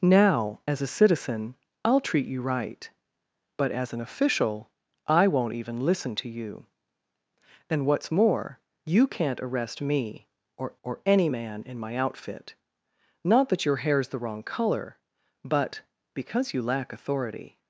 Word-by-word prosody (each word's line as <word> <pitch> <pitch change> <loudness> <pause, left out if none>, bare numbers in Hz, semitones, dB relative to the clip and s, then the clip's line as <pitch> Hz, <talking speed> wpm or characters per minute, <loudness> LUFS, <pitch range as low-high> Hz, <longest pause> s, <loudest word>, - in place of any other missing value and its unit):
Now, 180 - +6
as 145 -1 -1
a 140 - -1
citizen, 130 - +3 0.3
I'll 255 +5 +6
treat 150 - +1
you 130 -1 -5
right, 125 -3 -4 0.7
but - - 0
as 125 -1 -4
an 115 - -4
official, 115 - 0 0.3
I 170 +5 +6
won't 125 - +1
even 120 0 -6
listen 135 - 0
to 120 +3 -3
you. 115 -2 -9 1.0
And 150 -4 0
what's 145 +1 +1
more, 180 - +2 0.2
you 195 +11 +5
can't 150 - -2
arrest 125 -3 -4
me 140 -6 -2 0.3
or - - -6
or 125 0 -6
any 195 -5 +5
man 115 -5 -5
in 125 -1 -11
my 115 +1 -7
outfit; 130 +1 -5 0.7
not 245 +9 +5
that 185 -1 +1
your 145 -2 +2
hair's 140 -2 +1
the 130 - -5
wrong 110 -3 -6
color, 225 - -2 0.5
but 435 0 -1 0.3
because 250 +3 -3
you 130 - 0
lack 125 +2 -2
authority. 135 -5 -5
130 Hz, 150 wpm, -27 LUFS, 120-175 Hz, 1.0 s, Now